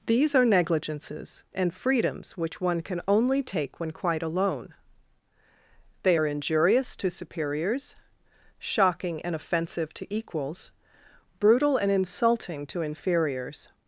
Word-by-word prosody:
These 275 +6 +3
are 255 -1 +7
negligences 160 -7 0
and 185 -3 0
freedoms 250 0 -1
which 165 0 -4
one 175 -2 +1
can 175 0 -5
only 250 +7 +3
take 160 - -4
when 165 -2 -4
quite 165 0 -2
alone; 180 +5 -1 1.3
they 180 -3 +5
are 155 -1 +2
injurious 160 - +2
to 185 - 0
superiors, 175 - -3 0.6
shocking 180 -5 +1
and 175 -1 -3
offensive 165 0 -3
to - - -8
equals, 165 -7 -5 0.7
brutal 255 +7 +5
and 200 -3 +1
insulting 190 -4 +1
to 175 - -4
inferiors. 150 -4 -2
175 Hz, 120 wpm, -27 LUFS, 160-210 Hz, 1.3 s, are